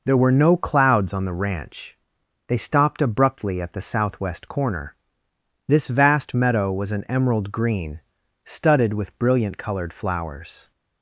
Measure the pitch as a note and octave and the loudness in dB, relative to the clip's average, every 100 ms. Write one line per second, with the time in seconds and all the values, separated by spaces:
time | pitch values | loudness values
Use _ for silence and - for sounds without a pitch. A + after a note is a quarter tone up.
0 | - C3+ B2+ C3 D#3 F3 - D3 C3+ A#2 | 2 4 4 6 4 4 2 2 4 4
1 | F#2+ G2 F#2+ F2 G2+ E2+ - - - _ | 0 -4 -4 -2 -4 -4 -10 -16 -18 _
2 | _ _ _ _ - B2 - D3 D3 - | _ _ _ _ -6 -4 0 0 0 0
3 | C3 G#2 C3+ - G2+ F2+ F2 F#2+ - A2+ | -2 2 0 0 -4 -4 -6 -6 -4 -2
4 | G#2 - F#2+ E2 - - C3 E2+ D2 _ | -2 -2 -6 -6 -8 -4 -2 -4 -8 _
5 | _ _ _ _ _ _ - D3+ - B2 | _ _ _ _ _ _ 0 0 2 2
6 | C#3 D3 - B2 B2 A#2 G2 F#2+ G2+ G#2 | 4 2 0 0 2 2 0 -2 -4 -4
7 | - B2+ B2+ A2 G2+ A2 A#2 G#2 D#2 D2+ | -2 -2 0 0 -2 -2 -2 -2 -6 -10
8 | _ _ _ _ - - D#3+ D3 A2+ G#2 | _ _ _ _ -10 -2 2 4 2 0
9 | G2 _ A#2+ B2+ G#2+ F2 - G2 E2+ - | -6 _ 0 2 0 -6 -6 -6 -6 -6
10 | G2 F2 E2 D2 E2 - _ _ _ _ | -4 -4 -6 -10 -16 -20 _ _ _ _